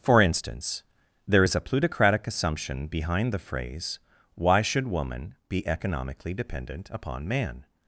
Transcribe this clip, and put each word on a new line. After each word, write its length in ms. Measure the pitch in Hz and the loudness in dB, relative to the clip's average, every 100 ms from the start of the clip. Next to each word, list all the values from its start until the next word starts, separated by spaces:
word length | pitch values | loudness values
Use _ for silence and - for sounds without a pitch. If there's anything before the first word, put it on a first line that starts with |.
For 180 | - 120 | 8 6
instance, 640 | 92 80 - 58 - - _ _ _ _ - | 6 2 -6 -10 -10 -12 _ _ _ _ 4
there 160 | 98 | 6
is 120 | 92 | 6
a 60 | 92 | 2
plutocratic 680 | - 131 170 - 104 101 - | 0 0 0 4 4 4 -2
assumption 600 | - 82 78 - 67 78 | -2 -2 -2 -6 -6 -4
behind 480 | 85 80 87 123 | -4 -2 0 0
the 40 | 98 | -4
phrase 640 | - 65 62 71 - - _ _ _ | -6 -8 -6 -10 -10 -12 _ _ _
"Why 280 | - 87 95 | -2 4 4
should 260 | 110 139 131 | 4 -2 -2
woman 460 | 85 67 60 82 - _ | -4 -4 -6 -10 -16 _
be 160 | 92 - | -4 -2
economically 640 | 78 101 73 65 69 85 | -2 -2 -4 -4 -8 -8
dependent 560 | 95 - 71 62 67 - | -6 -6 -6 -8 -10 -10
upon 360 | - - 65 78 | -10 -8 -8 -4
man?" 380 | 131 98 64 - _ | -4 -4 -8 -18 _